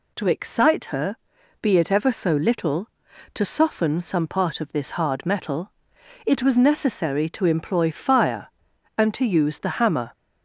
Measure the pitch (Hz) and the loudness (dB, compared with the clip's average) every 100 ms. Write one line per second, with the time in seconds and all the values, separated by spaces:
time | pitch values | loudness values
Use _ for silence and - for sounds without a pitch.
0 | _ - 202 - - - 262 320 - 135 | _ -4 -2 -2 -4 2 2 2 -4 -4
1 | 160 226 _ _ _ _ 214 180 165 196 | -4 -6 _ _ _ _ 2 2 4 2
2 | 262 - 185 151 175 240 160 151 220 _ | 0 0 0 2 0 0 -2 -2 -6 _
3 | _ - - - 208 - 311 - 160 160 | _ -20 -16 -4 -4 2 0 2 -2 -2
4 | - 180 165 190 175 - 147 151 135 - | -2 -2 -2 0 -2 -2 -4 -4 -6 -4
5 | 156 135 - 196 - 143 185 _ _ _ | -2 -2 -2 -4 -4 -6 -6 _ _ _
6 | - - - 277 262 240 262 302 269 - | -20 -8 -2 2 2 4 4 4 -2 -2
7 | 156 139 160 - 180 160 - 180 165 - | -2 0 -2 0 0 0 0 0 0 -2
8 | - 262 160 110 - _ _ _ _ - | 2 2 2 -2 -10 _ _ _ _ -2
9 | 220 - 240 175 147 - 139 - 226 147 | -2 0 2 2 2 -2 -6 0 0 0
10 | 117 _ _ _ | -4 _ _ _